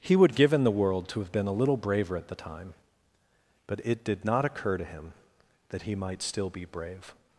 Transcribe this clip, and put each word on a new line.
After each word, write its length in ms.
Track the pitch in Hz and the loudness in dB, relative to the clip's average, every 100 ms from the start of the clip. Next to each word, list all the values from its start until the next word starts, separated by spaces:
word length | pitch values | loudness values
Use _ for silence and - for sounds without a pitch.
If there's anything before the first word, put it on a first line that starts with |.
He 140 | - | 4
would 200 | 190 175 | 6 6
give 160 | 123 143 | 8 4
in 120 | 151 | 6
the 80 | 123 | 4
world 360 | 101 98 92 90 | 4 2 0 -4
to 100 | 110 | -8
have 120 | 92 | -2
been 160 | 107 98 | -2 0
a 60 | |
little 240 | 98 135 131 | 0 2 2
braver 400 | 101 101 92 87 | 2 0 0 -4
at 100 | - | -6
the 80 | |
time, 400 | - 82 80 92 - _ _ _ _ _ _ _ _ - | -12 -12 -12 -14 -18 _ _ _ _ _ _ _ _ -10
but 140 | 101 | -6
it 220 | 117 117 | -2 -2
did 180 | - 98 | -2 -2
not 220 | 107 120 | 0 2
occur 320 | 139 - 104 92 | 0 -2 -2 -2
to 80 | |
him 260 | 82 78 82 - _ _ _ _ _ | -6 -12 -16 -18 _ _ _ _ _
that 140 | 95 | -10
he 100 | 107 | -6
might 280 | 98 95 92 | -4 -6 -6
still 280 | - - 95 | -6 -4 -6
be 140 | 95 | -6
brave. 500 | 87 87 85 92 - - _ | -12 -10 -10 -12 -18 -20 _